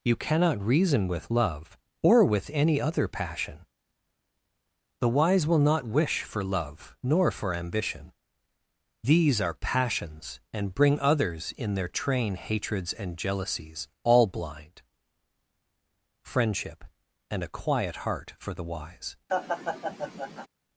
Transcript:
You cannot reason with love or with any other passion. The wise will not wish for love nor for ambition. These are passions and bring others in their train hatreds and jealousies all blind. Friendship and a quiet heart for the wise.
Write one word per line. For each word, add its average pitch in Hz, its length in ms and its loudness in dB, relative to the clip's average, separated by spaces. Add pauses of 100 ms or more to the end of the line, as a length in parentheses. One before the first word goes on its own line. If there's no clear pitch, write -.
You 120 120 4
cannot 156 500 2
reason 131 420 4
with 87 220 -4
love 92 480 0 (240)
or 214 240 8
with 104 260 2
any 151 300 2
other 135 260 0
passion. 82 580 -6 (1300)
The 120 100 2
wise 160 360 2
will 160 140 4
not 147 280 4
wish 123 360 0
for 104 200 -4
love 85 600 -4
nor 151 260 4
for 95 240 -2
ambition. 87 580 -4 (920)
These 147 360 4
are 87 140 0
passions 98 880 -4 (120)
and 101 220 -4
bring 143 260 4
others 135 560 0
in 104 200 -2
their 92 120 0
train 123 460 -2
hatreds 101 600 -2
and 92 220 -6
jealousies 92 760 -6 (140)
all 120 220 8
blind. 78 560 -8 (1400)
Friendship 110 600 -2 (460)
and 95 140 -2
a 82 40 -6
quiet 113 500 -2
heart - 420 -6
for 92 160 -6
the 90 100 -6
wise. 82 520 -10 (1600)